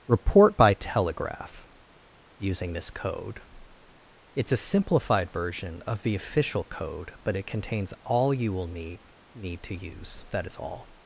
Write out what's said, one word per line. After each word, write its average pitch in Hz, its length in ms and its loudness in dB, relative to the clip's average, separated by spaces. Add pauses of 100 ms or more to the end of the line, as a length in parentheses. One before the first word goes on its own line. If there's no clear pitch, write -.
Report 202 500 6
by 104 160 8
telegraph, - 960 -4 (720)
using 92 340 -2
this 82 160 -4
code. 90 520 -8 (920)
It's 135 160 0
a 127 60 4
simplified 135 720 4
version 87 560 -6
of 110 160 -4
the 110 140 0
official - 480 -2
code, 80 480 -8 (120)
but 104 120 -2
it 95 100 -4
contains 104 480 -4 (100)
all 127 300 2
you 120 180 0
will 92 160 -4
need 85 340 -10 (340)
need 90 280 -8
to - 120 -8
use. - 560 -6
That 95 160 -4
is - 100 -6
all." 123 340 -10 (140)